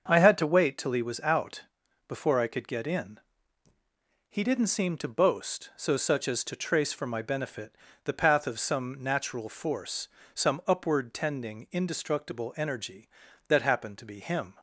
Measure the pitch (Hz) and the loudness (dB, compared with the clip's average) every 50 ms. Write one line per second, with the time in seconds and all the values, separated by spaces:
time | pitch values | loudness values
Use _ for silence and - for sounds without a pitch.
0 | _ - 170 170 175 208 202 - 165 147 165 185 175 139 131 - - 139 123 123 | _ 6 6 10 10 10 8 8 0 4 4 4 4 4 0 -2 -4 0 0 0
1 | 117 120 117 - - 151 160 147 104 - - - - _ _ _ _ _ _ _ | 0 -2 -6 -4 0 2 2 2 0 -4 -10 -18 -18 _ _ _ _ _ _ _
2 | _ _ 127 - - 156 135 123 117 113 - 131 110 - 135 117 117 147 175 170 | _ _ -12 -2 0 2 2 2 2 0 -2 -6 -6 -4 -6 -6 -4 -2 -4 -4
3 | 120 92 107 - _ _ _ _ _ _ _ _ _ _ _ _ _ _ _ _ | -4 -8 -14 -20 _ _ _ _ _ _ _ _ _ _ _ _ _ _ _ _
4 | _ _ _ _ _ _ - 202 208 240 262 247 233 190 - - 190 180 170 - | _ _ _ _ _ _ -4 -2 0 0 2 2 2 0 2 0 0 0 -2 -4
5 | - 131 110 - 180 185 117 98 - - - - - - _ - - - 143 127 | -6 -4 2 4 4 4 4 0 -8 -10 -10 -12 -12 -18 _ -6 -2 0 0 0
6 | - - 151 139 - 143 123 113 - - - _ - - 175 156 147 - - - | 2 0 0 0 0 -2 -4 -4 -4 -8 -8 _ -4 0 0 0 0 0 -4 -6
7 | 143 123 117 113 110 113 139 135 131 - - - 107 - _ _ - - - _ | -6 -4 -4 -6 -4 -4 -4 -4 -4 -8 -8 -14 -14 -14 _ _ -20 -20 -20 _
8 | _ - - - - 160 151 143 - 135 113 113 - - 156 135 127 123 135 139 | _ -6 -2 2 4 4 4 4 2 -4 -6 -6 -4 -2 -2 -2 -2 -6 -8 -6
9 | 127 131 135 139 - - - 123 107 110 - - - 165 139 101 87 - - - | -4 -2 -2 -2 -2 -4 -8 -8 -8 -8 -12 -6 -4 -4 -4 -4 -6 -8 -10 -10
10 | - _ _ - - - _ - - 156 135 151 - - 185 180 - 170 151 143 | -10 _ _ -20 -20 -16 _ 0 0 0 0 0 0 0 0 2 2 0 0 0
11 | 123 117 - - - 151 147 135 117 110 107 110 117 _ - 180 185 175 160 - | 0 -2 -6 -4 -2 -2 -2 -4 -6 -8 -10 -10 -14 _ -2 -2 -2 -2 -4 -8
12 | - - 151 143 - - 120 113 117 127 - - 151 156 135 117 - - 95 98 | -2 -2 -2 -2 -2 -6 -6 -6 -6 -6 -4 -4 -4 -4 -4 -6 -6 -10 -12 -16
13 | - _ _ - - - - _ _ _ 151 139 113 135 127 - - 107 104 - | -20 _ _ -20 -20 -20 -20 _ _ _ 4 4 6 4 2 2 0 -10 -12 -14
14 | 95 107 104 101 - - 170 165 107 90 98 - | -14 -14 -14 -12 -6 -4 -4 -4 -4 -8 -14 -20